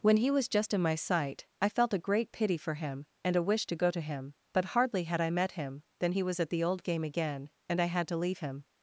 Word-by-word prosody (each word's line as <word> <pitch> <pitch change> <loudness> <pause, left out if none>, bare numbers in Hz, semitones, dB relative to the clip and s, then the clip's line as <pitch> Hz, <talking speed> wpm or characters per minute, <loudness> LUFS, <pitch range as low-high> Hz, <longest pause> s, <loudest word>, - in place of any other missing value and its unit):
When 215 0 +7
he 250 +5 +3
was 275 -3 +3
just 215 -2 +1
in 200 - +3
my 160 -2 +3
sight, 160 -3 -1
I 200 - +5
felt 240 +1 +2
a 195 - +2
great 205 +5 +1
pity 210 -6 +1
for 155 0 -4
him, 145 -2 -6 0.2
and 180 0 +2
a 175 - +4
wish 210 +4 +2
to 170 - -2
go 175 +2 +3
to 175 -1 -3
him; 145 -3 -6 0.2
but 185 0 +1
hardly 240 -7 +3
had 170 0 -1
I 165 - +2
met 180 +3 +1
him 140 -3 -7 0.2
than 175 0 +1
he 190 +1 +1
was 180 -1 -1
at 165 -3 0
the 170 -1 0
old 180 +1 0
game 170 -3 0
again, 150 -2 -3 0.2
and 175 0 +1
I 175 - +4
had 175 -1 0
to 170 - -1
leave 180 +2 -1
him. 140 -2 -7
175 Hz, 280 wpm, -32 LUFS, 160-195 Hz, 0.2 s, When